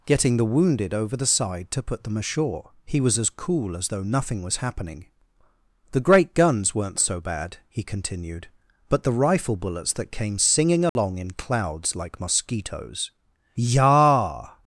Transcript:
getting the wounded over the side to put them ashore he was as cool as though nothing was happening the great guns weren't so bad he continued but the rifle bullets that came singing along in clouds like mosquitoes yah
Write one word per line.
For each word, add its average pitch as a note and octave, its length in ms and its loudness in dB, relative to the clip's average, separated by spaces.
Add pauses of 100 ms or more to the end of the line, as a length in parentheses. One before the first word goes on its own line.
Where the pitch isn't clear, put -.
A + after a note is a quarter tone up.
getting C3+ 300 4
the A#2 80 4
wounded A2+ 480 2
over G#2+ 220 -4
the C3 120 -2
side F#2 440 -2
to - 120 -4
put - 200 -6
them A2 140 -4
ashore A2 540 -4 (140)
he D3+ 140 0
was B2 200 2
as A2+ 100 0
cool A2+ 480 -2
as F#2 120 -6
though G2 160 -4
nothing A2+ 380 -2
was F2+ 160 -6
happening E2+ 520 -8 (840)
the C3+ 80 2
great F3+ 340 6
guns C3+ 400 4
weren't G2+ 260 -4
so F2+ 200 -2
bad E2+ 380 -6 (100)
he - 160 -6
continued F2 640 -8 (400)
but C#3+ 160 2
the C3 80 2
rifle C3 460 2
bullets F2 360 -6
that - 180 -8
came G#2 260 -4
singing E3+ 480 4
along G2 320 0
in F2+ 140 -8
clouds F2 640 -4
like F2 220 -10
mosquitoes - 920 -6 (440)
yah B2+ 960 4 (220)